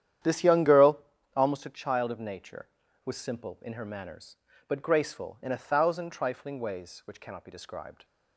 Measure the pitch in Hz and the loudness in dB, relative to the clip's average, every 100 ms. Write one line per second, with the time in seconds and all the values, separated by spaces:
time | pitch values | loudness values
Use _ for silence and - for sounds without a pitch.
0 | _ _ 165 160 175 170 156 143 143 147 | _ _ -4 2 4 6 8 10 10 6
1 | _ _ _ 135 135 143 156 - 147 127 | _ _ _ 0 0 0 -8 -10 -4 -2
2 | 120 113 107 95 - - - _ _ _ | -2 -6 -8 -10 -14 -18 -18 _ _ _
3 | - - - 117 104 85 - 113 104 101 | -10 -8 -8 -8 -10 -12 -12 -10 -10 -10
4 | 90 82 - - _ _ _ 139 - 156 | -12 -16 -20 -20 _ _ _ -6 2 2
5 | 143 - 85 87 127 127 - 147 165 170 | 2 -8 -12 -10 -8 -8 -2 2 2 0
6 | 170 - 131 127 143 139 113 92 90 - | -10 -6 -6 -6 -12 -8 -8 -8 -12 -18
7 | - 98 - 92 - 87 - 87 69 - | -18 -18 -16 -16 -16 -18 -14 -12 -14 -18
8 | - _ _ | -20 _ _